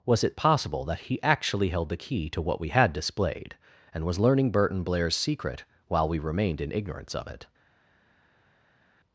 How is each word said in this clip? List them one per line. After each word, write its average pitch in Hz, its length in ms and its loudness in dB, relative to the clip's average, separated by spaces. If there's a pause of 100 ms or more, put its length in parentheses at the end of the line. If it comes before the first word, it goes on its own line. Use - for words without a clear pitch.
Was 120 180 4
it - 120 0
possible 76 500 2
that 82 160 -4
he - 200 -4
actually 101 480 0
held 82 200 -2
the 87 80 -4
key 80 340 -4
to - 100 -4
what 80 200 -2
we 76 100 -4
had 113 240 4
displayed, - 600 -4 (380)
and 80 120 -4
was 87 140 -2
learning 135 300 4
Burton 95 320 2
Blair's 85 340 0
secret - 500 -4 (220)
while 80 200 2
we 80 120 0
remained 78 420 -2
in 73 100 -4
ignorance 87 420 -6
of - 140 -6
it! - 200 -16 (1700)